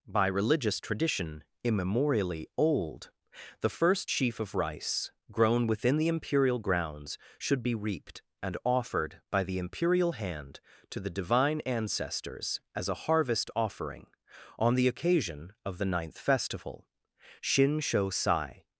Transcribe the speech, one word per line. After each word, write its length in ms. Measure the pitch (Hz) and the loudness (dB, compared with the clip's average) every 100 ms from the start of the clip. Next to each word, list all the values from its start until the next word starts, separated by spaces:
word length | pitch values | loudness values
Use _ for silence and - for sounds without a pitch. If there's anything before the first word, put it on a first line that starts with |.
| 120 | 0
By 180 | 101 98 | 2 4
religious 520 | 95 107 156 117 - | 4 2 4 2 -2
tradition, 640 | - 110 156 - 82 78 - _ | -4 0 0 0 -4 -6 -14 _
immemorially 840 | 120 107 90 110 147 120 92 82 78 - | 0 2 2 2 2 2 0 -2 -6 0
old, 540 | 156 135 82 - - _ _ - - - | 2 2 -2 -8 -16 _ _ -20 -20 -4
the 100 | - | -4
first 420 | - 170 190 - | 2 2 2 -2
sheaf 300 | - 127 113 | -2 -2 -2
of 160 | 104 | -4
rice 560 | 98 80 78 - - - _ - | -2 -2 -4 -6 -6 -6 _ -10
grown 380 | 104 110 120 113 | 2 4 4 2
within 300 | 110 120 151 | 2 2 2
the 100 | 165 | 2
imperial 540 | 165 - 143 131 123 | 0 0 2 4 2
grounds 580 | 101 90 80 76 73 - - - | 2 0 0 -6 -10 -14 -16 -12
should 280 | - 139 | -2 0
be 100 | 120 | 2
reaped 480 | 113 104 92 - - _ _ | 0 -2 -4 -8 -18 _ _
and 160 | 98 87 | -6 -2
offered 580 | 123 127 120 87 78 - _ | 0 0 0 -2 -2 -8 _
by 140 | 98 | -2
the 160 | 90 92 | 0 -2
imperial 540 | 90 - 170 180 175 | -4 -2 2 2 2
hand 480 | 123 101 76 69 - _ - _ | 0 -4 -6 -10 -18 _ -20 _
to 100 | 110 | -6
the 100 | 95 | -4
divine 480 | 87 87 120 143 156 | -4 2 2 2 0
ancestors 1000 | - 120 107 - 69 - - 65 - - _ 107 | -2 -2 -2 -4 -6 -6 -8 -8 -8 -8 _ -6
as 120 | 95 | -4
a 200 | 92 - | -4 0
harvest 420 | 160 131 113 - - | 2 2 -2 -2 -2
offering, 500 | 110 - 76 69 - _ _ - - - | -2 -2 -8 -8 -16 _ _ -20 -20 0
on 200 | 113 127 | 2 4
the 100 | 127 | 2
occasion 680 | 120 170 180 98 73 87 - | 2 2 2 0 -8 -12 -10
of 140 | 101 90 | -10 -2
the 80 | 95 | 0
Ninth 300 | 87 82 - | 0 -4 -4
Festival, 680 | - 135 - 95 - - _ _ _ _ - - | 0 0 0 -8 -8 -12 _ _ _ _ -20 -10
Shin 400 | - - 139 151 | 0 4 4 4
Sho 300 | - 110 98 | 0 0 0
Sai. 560 | - 101 82 71 - _ | 0 2 2 0 -10 _